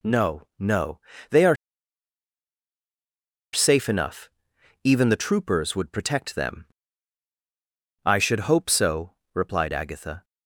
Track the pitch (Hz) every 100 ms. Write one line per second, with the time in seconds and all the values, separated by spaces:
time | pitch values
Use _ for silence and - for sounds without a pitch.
0 | 110 117 95 76 _ _ 101 101 76 76
1 | _ - - 151 180 143 _ _ _ _
2 | _ _ _ _ _ _ _ _ _ _
3 | _ _ _ _ _ - - 143 - 101
4 | 71 - - _ _ _ _ _ 135 127
5 | 123 107 - 202 - 87 76 95 90 -
6 | - 143 - - 64 71 - _ _ _
7 | _ _ _ _ _ _ _ _ _ _
8 | - 101 - 110 107 165 - - 92 78
9 | 87 _ _ 90 90 92 78 71 76 76
10 | 80 78 _ _